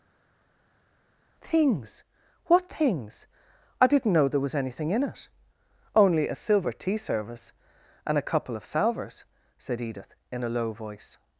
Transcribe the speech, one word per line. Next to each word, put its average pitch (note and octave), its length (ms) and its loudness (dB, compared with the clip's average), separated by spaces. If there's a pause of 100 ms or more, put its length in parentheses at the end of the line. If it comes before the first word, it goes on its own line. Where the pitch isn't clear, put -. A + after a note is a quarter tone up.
(1400)
'Things C4 640 0 (420)
what F4+ 220 4
things? E3 580 -2 (540)
I B3 60 6
didn't A#3+ 260 4
know D3+ 160 6
there C3+ 120 0
was C3+ 140 -2
anything D3 360 -2
in A#3 120 0
it.' - 260 -8 (680)
'Only F3+ 340 4
a C#3 60 -2
silver D#3 400 0
tea - 260 -4
service, A2+ 540 -4 (540)
and D3+ 100 0
a D3 60 2
couple C#3 340 -4
of G#2+ 80 -8
salvers,' D#3+ 600 -2 (340)
said A#2+ 240 -4
Edith, G#2 320 -8 (180)
in B2 120 -4
a A#2+ 40 -2
low A#2 240 -2
voice.... G#2+ 460 -10 (220)